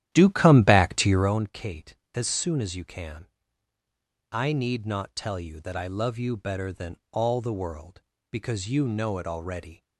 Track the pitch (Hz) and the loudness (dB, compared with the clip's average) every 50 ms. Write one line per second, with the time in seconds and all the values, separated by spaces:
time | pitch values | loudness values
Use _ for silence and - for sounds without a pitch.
0 | _ _ _ 156 185 196 - - - 165 147 127 101 120 107 98 90 - - - | _ _ _ 6 6 6 6 6 8 10 10 10 10 8 8 6 6 4 0 0
1 | - 104 95 92 95 98 104 110 110 - - - - 107 85 76 - - - _ | 2 4 4 4 4 2 0 -2 -4 -6 -10 -12 -12 -12 -12 -12 -18 -20 -20 _
2 | _ _ _ 123 120 - - - - 175 165 139 110 95 87 92 82 - - 92 | _ _ _ -6 -6 -4 -4 -4 -4 -2 -2 -2 -2 -4 -6 -10 -12 -12 -12 -12
3 | 85 78 76 78 92 _ _ _ _ _ _ _ _ _ _ _ _ _ _ _ | -12 -12 -14 -16 -18 _ _ _ _ _ _ _ _ _ _ _ _ _ _ _
4 | _ _ _ _ _ _ - 113 127 147 156 143 123 120 123 120 101 107 104 98 | _ _ _ _ _ _ -6 -4 -2 -2 -2 -2 -2 -2 -4 -4 -4 -4 -4 -4
5 | 95 - _ - - 110 98 92 85 80 78 80 - 92 90 90 90 92 95 101 | -6 -8 _ -10 -8 -8 -8 -8 -8 -10 -12 -12 -12 -8 -8 -8 -8 -6 -6 -4
6 | 110 123 117 120 120 123 120 104 - 101 98 92 95 95 90 _ 90 85 - _ | -4 -4 -4 -4 -6 -6 -6 -6 -6 -8 -6 -6 -6 -8 -8 _ -10 -12 -12 _
7 | _ _ - 113 117 117 120 123 113 120 110 95 90 85 76 76 80 90 _ - | _ _ -6 -4 -2 -2 -2 -2 -4 -6 -6 -6 -6 -8 -8 -12 -16 -20 _ -20
8 | _ _ _ _ _ _ - 110 - - 117 101 92 104 131 147 143 117 107 107 | _ _ _ _ _ _ -10 -8 -6 -6 -6 -6 -6 -4 -2 -2 -2 -2 -2 -4
9 | 110 110 101 90 82 85 82 85 82 92 90 87 - 80 80 _ _ _ _ | -4 -4 -4 -6 -6 -8 -8 -8 -8 -8 -10 -10 -12 -14 -20 _ _ _ _